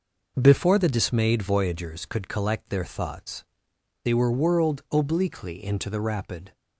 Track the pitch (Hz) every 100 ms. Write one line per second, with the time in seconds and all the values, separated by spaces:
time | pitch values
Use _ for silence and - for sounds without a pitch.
0 | _ _ _ - 127 139 175 202 175 117
1 | - 113 113 113 98 101 95 82 85 80
2 | - 110 98 107 101 110 _ 98 87 -
3 | 90 98 - - _ _ _ _ _ _
4 | 120 120 123 123 165 175 160 143 _ 151
5 | 147 165 185 - 90 85 101 101 101 107
6 | 110 104 - 87 92 _ _